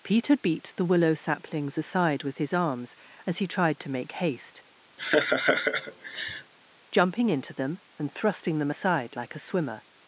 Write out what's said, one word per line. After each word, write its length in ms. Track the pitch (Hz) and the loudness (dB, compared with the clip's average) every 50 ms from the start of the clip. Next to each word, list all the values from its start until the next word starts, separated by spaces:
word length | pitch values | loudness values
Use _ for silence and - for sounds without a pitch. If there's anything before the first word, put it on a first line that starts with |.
| _ | _
Peter 320 | - 196 226 - - 285 | 4 2 2 6 4 2
beat 380 | - - 180 160 - - - - | 4 4 0 0 0 -4 -10 -4
the 80 | - 185 | -2 2
willow 280 | 170 185 175 170 160 160 | 4 4 6 6 4 4
saplings 640 | 156 - - 147 - - - - 151 147 139 - | 2 0 -4 -4 -4 -6 -6 -4 -4 -4 -2 -2
aside 460 | 160 156 - - 185 175 160 143 135 - | -4 -4 0 0 2 2 2 2 0 -4
with 160 | 139 135 - | -6 -2 -2
his 140 | 156 131 185 | -2 0 0
arms 420 | 175 180 156 127 123 123 - - - - - - - - | 0 2 0 0 -4 -6 -10 -12 -16 -20 -20 -20 -8 -6
as 100 | - 170 | -4 -2
he 80 | - 202 | -2 -2
tried 340 | 175 - - 180 160 147 - | -2 0 2 2 2 2 0
to 100 | - 143 | -4 -4
make 240 | 135 127 127 - - | -4 -4 -4 -6 -6
haste, 500 | - 185 165 127 117 - - - - - - _ _ _ _ _ - - - - 151 - - - - - - - - - - - - - - - - - - - - - - - - - - - - - - - - - - | -2 -2 -2 -2 -2 -10 -12 -14 -14 -14 -14 _ _ _ _ _ -10 -2 2 4 4 4 4 0 2 2 2 2 2 2 0 0 -2 -6 -8 -16 -14 -16 -14 -10 -8 -8 -8 -10 -12 -14 -18 -20 -20 -20 -20 -20 -20 -16 0
jumping 360 | - 202 180 185 175 233 240 | 4 4 4 4 2 0 2
into 260 | 220 170 135 123 - 151 | 2 2 0 -2 -6 -6
them 260 | - 135 135 170 - _ _ _ | -4 -4 -4 -4 -6 _ _ _
and 140 | - 151 139 | -6 -6 -6
thrusting 480 | - - - 214 175 - - 185 156 151 | -4 0 0 0 0 0 -2 -2 0 0
them 100 | 147 | 0
aside 480 | 143 147 - - 190 175 147 120 117 - | 0 -2 0 0 2 2 2 0 -4 -8
like 180 | 127 120 - | -10 -10 -8
a 120 | - 151 - | -10 -12 -8
swimmer. 380 | - - 185 156 127 110 107 - - _ - - | -2 -2 0 0 -2 -4 -8 -14 -20 _ -20 -20